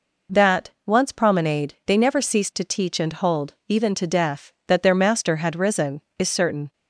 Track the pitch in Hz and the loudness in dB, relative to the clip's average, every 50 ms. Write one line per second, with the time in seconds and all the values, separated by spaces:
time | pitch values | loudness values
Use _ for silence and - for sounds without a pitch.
0 | _ _ _ _ _ - 190 202 202 190 185 - - - _ _ _ - 208 240 | _ _ _ _ _ -2 2 4 4 4 4 0 -4 -10 _ _ _ 0 2 2
1 | 277 - - - 233 214 190 175 165 156 151 147 147 143 - _ _ - 196 214 | 2 0 -2 0 2 2 2 2 0 0 -2 -2 -4 -6 -8 _ _ 0 2 2
2 | 233 269 - 285 247 - - 214 196 - _ - 175 _ - - 190 175 - - | 2 2 0 -2 -2 0 0 0 -2 -2 _ -8 -6 _ -4 -4 -4 -4 -2 -4
3 | 165 160 160 - 202 175 170 151 143 151 _ _ _ - 208 220 208 208 196 - | -4 -4 -4 -2 -2 0 0 0 -4 -8 _ _ _ -4 -2 0 0 0 -2 -2
4 | 185 165 185 175 170 151 143 - - - _ _ _ - 185 180 - 190 185 185 | -4 -2 0 0 0 -2 -4 -8 -14 -20 _ _ _ 0 0 4 4 2 4 4
5 | 190 202 226 226 - - 160 156 165 170 156 165 185 208 214 - 151 139 139 147 | 2 2 0 0 -2 -2 -2 -2 -2 -4 -2 -2 -2 -2 0 -2 -4 -4 -4 -10
6 | _ _ _ - 185 - - - 175 151 - 147 147 143 _ _ _ | _ _ _ -6 -4 -4 -2 -2 -2 -2 -2 -6 -8 -10 _ _ _